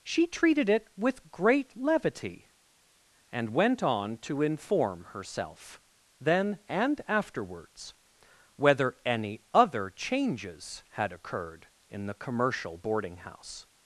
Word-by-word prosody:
She 335 +1 +2
treated 320 - +3
it 220 +1 +4
with 245 -6 -1
great 235 +5 +3
levity, 310 +5 -1 0.8
and 115 -2 -4
went 230 - +3
on 115 -3 0
to 145 +5 -4
inform 150 - 0
herself, - - -10 0.4
then 185 +4 +2
and 245 - 0
afterwards, 95 - -4 0.6
whether 140 -2 +4
any 110 -2 -2
other 200 - +5
changes 120 - -4
had - - -3
occurred 80 -1 -9 0.2
in 100 -1 -9
the 100 - -7
commercial 120 -7 -2
boarding 105 -1 -3
house. - - -14
145 Hz, 115 wpm, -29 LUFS, -, 0.8 s, other